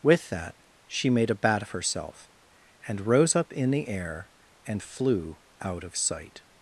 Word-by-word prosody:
With 160 Hz, +3 st, +6 dB
that 85 Hz, -2 st, -7 dB, 0.3 s
she 135 Hz, -, 0 dB
made 115 Hz, -2 st, +4 dB
a 115 Hz, -, +2 dB
bat 105 Hz, +1 st, +3 dB
of 105 Hz, -, -11 dB
herself -, -, -4 dB, 0.6 s
and 100 Hz, -1 st, -6 dB
rose 150 Hz, +9 st, +6 dB
up 170 Hz, -2 st, +1 dB
in 130 Hz, -2 st, +1 dB
the 145 Hz, +2 st, 0 dB
air 85 Hz, -6 st, -7 dB, 0.3 s
and 105 Hz, -3 st, -5 dB
flew 95 Hz, -8 st, -2 dB, 0.2 s
out 90 Hz, -3 st, -6 dB
of -, -, -12 dB
sight. -, -, -1 dB
110 Hz, 170 wpm, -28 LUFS, 95-130 Hz, 0.6 s, With